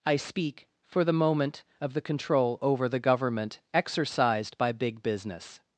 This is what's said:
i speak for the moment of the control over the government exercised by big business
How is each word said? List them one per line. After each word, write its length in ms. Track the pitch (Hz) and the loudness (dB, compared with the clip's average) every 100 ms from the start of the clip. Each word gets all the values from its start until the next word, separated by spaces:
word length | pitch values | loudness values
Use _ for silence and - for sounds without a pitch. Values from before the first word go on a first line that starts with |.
i 120 | - | 0
speak 520 | 147 - - 156 - _ _ | -2 -2 -6 -6 -8 _ _
for 220 | _ 180 | _ 0
the 100 | 170 | 2
moment 500 | 165 160 151 143 - _ _ | 4 4 2 0 -4 _ _
of 120 | 143 | -4
the 80 | 143 | -4
control 580 | - 147 - 143 123 120 | -4 -6 2 2 2 0
over 280 | 139 135 127 | 0 0 0
the 120 | 127 | 0
government 600 | 131 127 127 113 107 - _ | 2 4 2 -2 -4 -10 _
exercised 840 | 165 - - 143 - 123 110 107 - | -2 0 -4 -4 2 2 2 -4 -2
by 160 | 120 | -2
big 300 | 117 123 113 | 0 -4 -4
business 580 | 113 104 104 85 - - _ | -4 -4 -6 -10 -14 -20 _